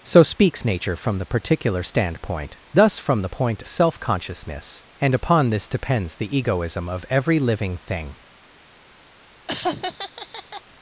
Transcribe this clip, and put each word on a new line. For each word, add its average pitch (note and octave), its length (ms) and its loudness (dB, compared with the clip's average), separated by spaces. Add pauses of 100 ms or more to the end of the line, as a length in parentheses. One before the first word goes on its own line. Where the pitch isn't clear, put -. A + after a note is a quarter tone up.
So E3+ 200 8
speaks - 420 2
nature F#2+ 300 0
from G2 240 -2
the F#2 80 -4
particular G#2+ 560 0
standpoint, E2 720 -2 (160)
thus G3+ 240 6
from A#2 240 0
the F#2 80 -4
point A#2 380 -2
self- - 320 2
consciousness, - 840 -6 (160)
and C3+ 140 2
upon D3 340 4
this G#2+ 180 0
depends G#2+ 500 -2
the G#2+ 200 -4
egoism F2+ 500 -2
of F2+ 220 -6
every C#3 300 2
living G#2+ 400 0
thing. D#2+ 380 -8 (2750)